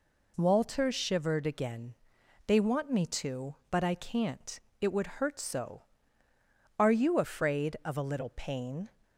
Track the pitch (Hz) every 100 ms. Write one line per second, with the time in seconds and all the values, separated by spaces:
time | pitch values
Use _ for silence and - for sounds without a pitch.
0 | _ _ _ - 175 202 233 - 269 240
1 | - 180 156 156 151 147 127 117 120 -
2 | _ _ _ _ - 214 208 262 285 233
3 | 165 - 143 127 135 - _ 180 180 175
4 | - 233 208 - - - _ _ 202 190
5 | 185 - 277 - - 135 113 - _ _
6 | _ _ _ _ _ _ _ - 214 226
7 | 294 339 160 - 156 143 151 - - 143
8 | 139 139 127 - - 131 123 143 208 _
9 | _